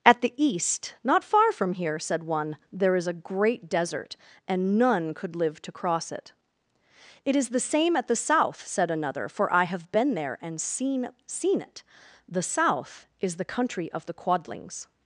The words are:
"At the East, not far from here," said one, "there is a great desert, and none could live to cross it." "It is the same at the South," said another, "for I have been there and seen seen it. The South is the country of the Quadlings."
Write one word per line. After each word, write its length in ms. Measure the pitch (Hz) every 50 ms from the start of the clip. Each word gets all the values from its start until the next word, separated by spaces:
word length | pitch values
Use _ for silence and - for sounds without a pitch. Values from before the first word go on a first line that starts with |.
| _
"At 180 | 240 240 240
the 120 | - 233 -
East, 600 | - 294 294 196 175 - - - - - - - _ -
not 200 | 240 311 370 -
far 280 | - - 415 440 453
from 220 | - - 196 180 185
here," 260 | 185 180 156 151 151
said 240 | - - 180 165 165
one, 340 | 160 160 156 151 156 151 - _ _ -
"there 220 | 185 196 190 185
is 100 | 185 165
a 160 | 175 175 170
great 480 | - - 190 190 208 220 247 - - 160
desert, 460 | - 170 170 165 160 127 - - - _ - - - _ _
and 280 | - 190 185 185 190 202
none 380 | 220 247 254 226 180 165 160 151
could 220 | - - 170 160
live 260 | 170 170 156 156 -
to 100 | - -
cross 400 | - - - 180 165 165 - -
it." 220 | 139 - _ - _ _ _ _ _ _ _ _ _ _ _ _ _ - - - - _ _
"It 120 | 285 262
is 140 | 285 254 -
the 100 | 233 254
same 360 | - - - 302 320 349 339
at 120 | 277 240
the 80 | - 233
South," 500 | - - - 302 320 - - - - -
said 240 | - - - 180 170
another, 400 | 165 160 151 139 - 143 104 -
"for 240 | - - 202 - -
I 120 | 180 180
have 260 | 165 185 180 165 _
been 240 | - 214 247 294 233
there 240 | 165 147 135 120 -
and 180 | - 165 160 156
seen 520 | - - - - 254 269 269 262 247 - _ _ _
seen 340 | - - - - 370 392 202
it. 220 | - - _ - _ _ - - - - - _ _
The 140 | - 170 185
South 640 | 175 - - 320 330 311 175 127 131 - - - - _ _ _
is 160 | - 185 170
the 160 | 170 180 -
country 400 | - - 254 240 - 190 165 156
of 160 | - 160 -
the 60 | - 165
Quadlings." 720 | - - 185 180 180 - - - - - 180 - - - _ _ _ _